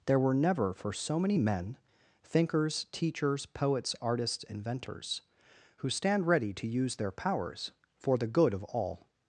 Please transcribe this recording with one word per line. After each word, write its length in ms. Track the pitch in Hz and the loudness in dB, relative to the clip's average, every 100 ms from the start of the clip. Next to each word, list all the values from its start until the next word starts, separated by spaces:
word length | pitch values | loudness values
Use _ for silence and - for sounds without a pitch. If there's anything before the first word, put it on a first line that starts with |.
There 140 | - 135 | 4 4
were 140 | 131 | 6
never 400 | 135 165 175 98 | 4 4 2 0
for 180 | 90 104 | 0 -6
so 280 | - - 160 | -6 -2 0
many 180 | 190 202 | 2 2
men, 420 | 110 95 90 135 _ _ _ _ | 2 0 -4 -10 _ _ _ _
thinkers, 640 | - 160 165 156 156 151 - | 0 2 2 2 0 -4 -8
teachers, 540 | - 165 - 143 139 - | -4 -4 0 -2 -2 -6
poets, 480 | - 143 135 - - | -2 0 0 -2 -4
artists, 440 | 117 120 117 - | -2 0 -2 -6
inventors, 800 | - 104 107 123 - - - - _ _ _ - _ _ | -8 -8 -6 -6 -8 -12 -8 -10 _ _ _ -20 _ _
who 120 | 135 | -6
stand 380 | - 196 202 170 | -2 0 2 4
ready 260 | 165 107 | 2 2
to 140 | 95 113 | -4 -4
use 280 | 120 131 - | 0 -2 -2
their 160 | 110 | -4
powers 600 | - 185 160 85 - - _ _ _ | -2 -2 -2 -4 -8 -14 _ _ _
for 200 | - 123 | 0 2
the 100 | 117 | 2
good 260 | 139 151 | 4 4
of 100 | 98 | 2
all. 460 | 104 120 92 85 _ _ | -4 -4 -4 -6 _ _